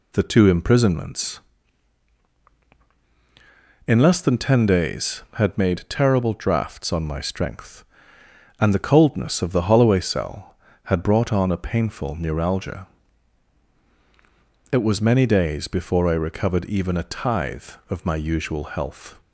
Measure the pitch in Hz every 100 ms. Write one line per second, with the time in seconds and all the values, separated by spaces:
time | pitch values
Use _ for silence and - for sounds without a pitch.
0 | _ - 95 117 101 87 - 120 113 80
1 | - - - - _ _ _ _ _ _
2 | _ _ _ _ _ _ _ _ _ _
3 | _ _ _ _ - _ _ _ - 117
4 | 151 175 - 120 - 131 107 90 78 -
5 | - - - - 104 - 92 90 - -
6 | 135 131 120 104 - 80 - - - 85
7 | 78 71 - - 78 58 - - _ _
8 | _ - - - _ _ 107 92 - 151
9 | 156 - - - 87 90 87 113 117 95
10 | - - 50 - - _ _ _ - 90
11 | 101 107 117 104 92 87 - 117 110 -
12 | 71 80 82 78 85 95 - 95 92 _
13 | _ _ _ _ _ _ _ _ _ _
14 | _ _ _ _ _ _ _ 131 107 98
15 | 110 123 123 101 82 76 - 92 - 90
16 | 87 82 80 - 98 90 - 101 90 87
17 | - - 123 110 67 64 - - _ 87
18 | 90 80 78 80 - 76 71 - 67 -
19 | - - _